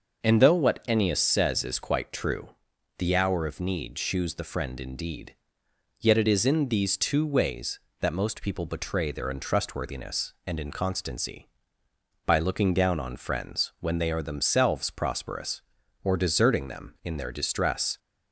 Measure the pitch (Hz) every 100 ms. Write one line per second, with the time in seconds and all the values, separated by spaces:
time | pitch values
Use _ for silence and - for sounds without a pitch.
0 | _ _ 113 113 135 180 131 - - 113
1 | 95 78 - - 80 65 64 - - 67
2 | 64 - 82 53 50 _ _ _ _ -
3 | 87 90 95 90 78 - 90 90 58 -
4 | - 92 87 - 80 90 69 64 65 64
5 | 85 67 - _ _ _ _ _ _ _
6 | 110 110 107 101 113 156 135 110 98 -
7 | - 143 156 139 78 58 60 - _ _
8 | 87 82 107 - 101 90 82 80 - 95
9 | 78 69 64 67 - 101 - 71 64 65
10 | 50 - - _ - 80 73 - 95 90
11 | - - - - - _ _ _ _ _
12 | _ _ - 82 85 - 98 90 92 85
13 | 64 62 - 62 50 50 - _ 82 85
14 | 82 80 73 71 - 131 123 73 - -
15 | 71 - - - - - _ _ _ _
16 | 95 92 87 - 120 101 69 - - -
17 | 87 78 64 62 - - 85 - - -
18 | _ _ _